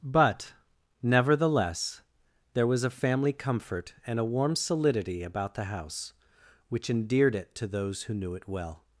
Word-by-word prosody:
But, 150 +2 +4 0.5
nevertheless, 125 - +3 0.5
there 120 -1 +3
was 125 0 +2
a 130 - +2
family 130 +3 +1
comfort 100 -10 -4
and 115 -1 -2
a 115 - +1
warm 135 +7 +1
solidity 145 - +1
about 100 +3 -5
the 110 - -4
house, 80 -6 -7 0.6
which 115 - -4
endeared 125 +2 +4
it 95 -4 -7
to 115 - -5
those 100 -1 -4
who 115 - -6
knew 95 -4 -5
it 90 - -11
well. 85 -5 -8
115 Hz, 155 wpm, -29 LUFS, 95-135 Hz, 0.6 s, But